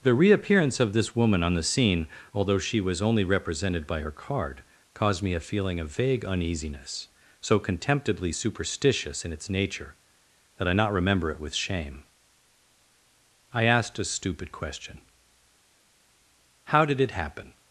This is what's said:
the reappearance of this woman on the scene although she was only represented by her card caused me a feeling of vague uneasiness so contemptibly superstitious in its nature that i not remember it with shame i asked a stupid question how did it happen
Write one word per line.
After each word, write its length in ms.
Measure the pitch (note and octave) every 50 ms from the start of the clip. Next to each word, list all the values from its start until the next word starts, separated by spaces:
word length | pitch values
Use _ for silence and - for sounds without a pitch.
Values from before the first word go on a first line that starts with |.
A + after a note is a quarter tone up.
| -
the 120 | C3 A#2+
reappearance 640 | B2 F3+ G#3 G#3 F#3 - - G3+ G3 D#3+ C3+ - -
of 140 | B2+ G#2 G2
this 220 | A2+ G2+ - -
woman 280 | A#2 A#2 A2+ G2+ F2 E2+
on 100 | E2+ F2+
the 80 | E2+
scene 460 | D#2+ - - C3+ B2+ G#2 F2+ E2 D#2+ - - - - -
although 280 | - G2+ G2 F#2+ G2 F#2+
she 200 | - - - A2
was 220 | F#2 F#2 F2+ E2+
only 220 | G#2 A2 A#2 A2 F#2+
represented 640 | F2 G2 F2+ - - E2 - G2+ F#2+ F2 E2+ D2+
by 140 | - F2 D#2
her 100 | D2+ D2+
card 500 | C#2+ - - - C#3+ C3 E2 C#2 C2 - - _ _ _ _ _ _
caused 300 | - A2 G#2 G2+ E2 G2+
me 100 | F#2+ F2+
a 60 | E2
feeling 400 | - - - G#2 F#2+ F#2+ F2+ E2+
of 120 | D#2+ D2+
vague 320 | D2+ - B2 C3+ C3 A#2 G#2
uneasiness 840 | F#2+ F#2+ F2+ E2+ E2 E2+ D#2+ D#2 D#2 C#2+ C#2+ - - - - - _ _ _ _ _ _ _
so 160 | - - A2
contemptibly 760 | G2+ - - F#2 E2+ - - C#3+ C#3+ - - G2 E2+ F#2 F2
superstitious 920 | D#2+ - - A2 F#2+ - - - - - - C#3 A#2 - - D2+ C#2+ - -
in 80 | E2+
its 160 | E2 D#2 - -
nature 480 | F#2+ F#2+ G2 F#2+ - - C#2+ C#2+ - _ _ _ _ _ _ _ _ _ _ _ _ -
that 100 | F2+ F2
i 60 | F2+
not 180 | G2+ A2 G#2
remember 380 | G#2 F#2 F2+ F#2+ G2 F#2 E2 D#2
it 100 | D2+ D2+
with 140 | D2+ D2 -
shame 500 | - - - G2 F2 D2+ C#2 C2+ C#2 - _ _ _ _ _ _ _ _ _ _ _ _ _ _ _ _ _ _ _ _ _ _ _ _ _ _ _ _ _ -
i 100 | A#2+ A2+
asked 340 | A#2 A#2+ A#2+ A2 - - -
a 60 | F#2
stupid 480 | - - - - G2 E2+ - F2+ -
question 480 | - - - D2+ - - - - - - _ _ _ _ _ _ _ _ _ _ _ _ _ _ _ _ _ _ _ _ _ _ _ _ _ _ _ _ _ _ _ _ _
how 200 | - - D3+ D#3+
did 140 | D3 C#3+ B2+
it 120 | C3+ A#2+
happen 420 | - F#2+ D#2+ D2 - - - - _ _ _ _